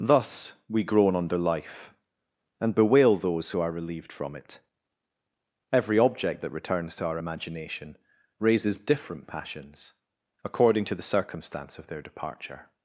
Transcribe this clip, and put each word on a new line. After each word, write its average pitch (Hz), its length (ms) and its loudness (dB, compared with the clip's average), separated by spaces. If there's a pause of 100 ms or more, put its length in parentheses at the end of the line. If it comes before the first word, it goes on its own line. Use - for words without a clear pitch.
Thus 127 500 4 (140)
we 107 160 0
groan 101 320 4
under 87 220 0
life, 85 560 -4 (640)
and 113 140 -2
bewail 110 440 6
those 85 340 -2
who 90 100 -2
are 85 100 0
relieved 85 440 -8
from 71 200 -8
it. - 260 -14 (1120)
Every 107 260 2
object 113 420 0
that 73 100 -6
returns 85 460 -6
to 92 80 -4
our 82 120 -4
imagination 80 800 -10 (420)
raises 110 380 2
different 101 500 -4
passions, 73 680 -10 (500)
according 110 400 4
to 101 100 -4
the 90 80 -6
circumstance - 760 -4
of - 80 -16
their 78 160 -12
departure. - 680 -14 (160)